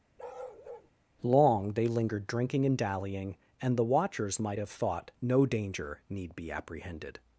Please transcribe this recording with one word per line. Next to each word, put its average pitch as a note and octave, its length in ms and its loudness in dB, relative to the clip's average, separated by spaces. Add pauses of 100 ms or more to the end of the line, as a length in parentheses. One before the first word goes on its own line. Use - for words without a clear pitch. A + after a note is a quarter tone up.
(1200)
Long A#2+ 520 4
they A#2 140 4
lingered A2 400 0
drinking B2+ 380 0
and C3+ 120 4
dallying, G2 580 -2 (240)
and B2+ 160 2
the A#2+ 80 4
watchers B2 540 0
might G#2 220 -2
have G#2 100 -4
thought F2 520 -4
no B2+ 260 4
danger G2 640 -4
need F2+ 260 -6
be E2 160 -8
apprehended. D#2 680 -8 (180)